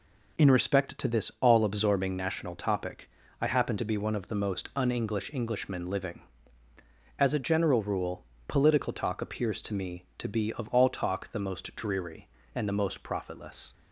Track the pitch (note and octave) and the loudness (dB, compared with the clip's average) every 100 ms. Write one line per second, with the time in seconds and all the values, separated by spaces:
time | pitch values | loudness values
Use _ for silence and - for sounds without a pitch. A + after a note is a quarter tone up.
0 | _ _ _ - C#3+ B2+ - C#3 - - | _ _ _ 4 6 6 6 2 2 -4
1 | A#2+ A2+ - - B2+ A2+ G#2+ G#2 G#2 G2 | -2 0 -2 2 6 6 6 2 2 2
2 | F#2+ F#2 F#2 - F#2+ F2 - G#2 F#2 - | 0 -2 -4 -4 -8 -6 -2 -2 -4 -10
3 | - _ - _ A#2 B2+ B2 G#2+ A2 G#2 | -20 _ -20 _ 0 0 0 -2 -2 -2
4 | G#2 G#2+ F#2+ G#2 G2+ F#2 - - B2 B2 | 0 -2 -2 -2 -2 -2 -6 -2 -2 0
5 | A2 G#2 - C#3 A2+ G#2+ - F#2 F2 G2 | -2 -2 -4 -6 -4 -4 -4 -6 -4 -4
6 | F2+ - - _ - - - - _ _ | -4 -10 -20 _ -20 -20 -20 -20 _ _
7 | - - C#3 D3 B2+ D#3+ E3 B2 G2+ G2 | -20 0 0 2 0 2 4 4 2 0
8 | F2+ F2+ _ - - C#3 C#3+ D3+ - - | 0 -4 _ -16 -2 4 4 4 -2 -4
9 | F#2 F#2 - - A#2 - - G2+ F#2 F2 | -4 -4 -8 -4 -2 -2 -4 -4 -4 -8
10 | _ - A2 A2 G#2+ - A2 B2 B2+ - | _ -10 -4 -2 -2 -4 0 4 4 2
11 | G2+ F#2+ - G#2 G2 F#2 - - G#2 F#2+ | -4 -4 -6 -6 -4 -6 -8 -6 -2 -2
12 | F2 D#2+ - _ _ B2+ G#2 G2+ G2 - | -4 -12 -18 _ _ -4 -2 0 0 -2
13 | - F2 - D#2+ E2 - - - _ | -6 -6 -6 -14 -12 -10 -12 -14 _